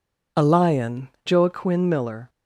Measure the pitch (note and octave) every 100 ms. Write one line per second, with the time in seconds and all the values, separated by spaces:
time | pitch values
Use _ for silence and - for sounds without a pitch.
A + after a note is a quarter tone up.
0 | _ _ _ - D3 E3+ F3 C#3 A#2 A#2+
1 | C3 _ - F3+ F3+ - F#3+ F3 F3+ D3+
2 | A#2+ A2 A#2+ _